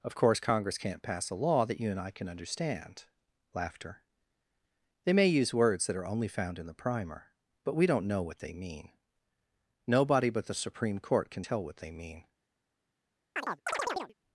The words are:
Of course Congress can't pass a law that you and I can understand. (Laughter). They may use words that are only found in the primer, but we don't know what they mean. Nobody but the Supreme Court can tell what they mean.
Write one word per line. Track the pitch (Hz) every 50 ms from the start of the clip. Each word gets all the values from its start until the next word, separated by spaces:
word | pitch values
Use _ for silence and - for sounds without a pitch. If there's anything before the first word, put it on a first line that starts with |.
| -
Of | 123 -
course | - - 117 110 -
Congress | - - 117 110 101 98 -
can't | - - - 87 80 -
pass | - 95 87 - -
a | 98
law | 90 131 170 165 131 113
that | 110 110 -
you | 117 107
and | 98 95
I | 92 98
can | - - 98
understand. | 92 87 87 85 - - - 170 156 117 80 - - - - - _ _ _ _ _ _ _ _ _ _
(Laughter). | 90 87 85 - - - 85 90 - _ _ _ _ _ _ _ _ _ _ _ _ _ _ _ _ _ _ _ _ _
They | 175 185
may | 202 196
use | 185 165 143 123 - -
words | 117 117 117 98 87 -
that | - 92
are | 92 90
only | 90 104 113 117
found | 98 - - 95 90 90
in | 85 82
the | 82 78
primer, | - - 127 123 117 95 80 78 - - _ _ _ _ _ _ _ _
but | 139 151
we | 156 180
don't | - 151 110 87
know | 101 104 98 87
what | 80 - _
they | - - 82
mean. | 87 95 90 80 73 - - _ _ _ _ _ _ _ _ _ _ _ _ _ _ _ _ _ _ _
Nobody | - 120 131 143 139 143 131 123 120
but | 107 113 98
the | - -
Supreme | - - - _ - 113 110 101
Court | 101 - - 131 110 - -
can | - -
tell | 90 - 120 107 90
what | 76 -
they | - - 80
mean. | 82 82 82 82 80 80 - _ _ _ _ _ _ _ _ _ _ _ _ _ _ _ _ _ _ _ _ _ _ 320 - - 196 - _ - 622 - - 494 - 370 - - - _ _ _